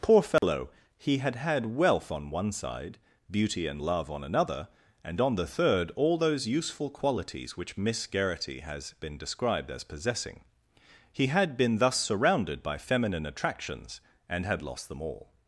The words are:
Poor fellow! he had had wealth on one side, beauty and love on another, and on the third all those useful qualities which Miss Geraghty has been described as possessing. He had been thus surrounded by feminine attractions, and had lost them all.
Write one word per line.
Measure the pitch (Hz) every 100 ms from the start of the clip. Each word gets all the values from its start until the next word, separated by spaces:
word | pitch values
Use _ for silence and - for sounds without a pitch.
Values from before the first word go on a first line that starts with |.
Poor | - 220
fellow! | - - 92 71 64 - _ _
he | - 139
had | 139
had | 123 156 147 113 123
wealth | 180 90 -
on | 76 73
one | 78 104
side, | 98 65 62 76 - _ _ -
beauty | 104 107 90 80
and | 71
love | 76 87 76
on | 73
another, | 71 123 170 69 85 _ _ _
and | - 85
on | 131
the | 104 82
third | - 170 95 85 -
all | 151 170
those | 160 147 110
useful | 143 165 - 147
qualities | - 143 117 82 71 62 -
which | 87 -
Miss | 104 110 -
Geraghty | 95 98 85 - 64
has | 71 73 - _
been | 78 71
described | 71 - 123 87 65
as | 62
possessing. | - 76 104 117 - - _ _ _ _ - - _
He | - 131
had | 175 185 127
been | 123 110
thus | 127 -
surrounded | - 104 147 196 82 69
by | 73 76
feminine | - 127 110 85 76
attractions, | - 165 - - 64 57 - _ _ -
and | 87
had | 92 90
lost | 71 62 -
them | 69
all. | 78 52 - _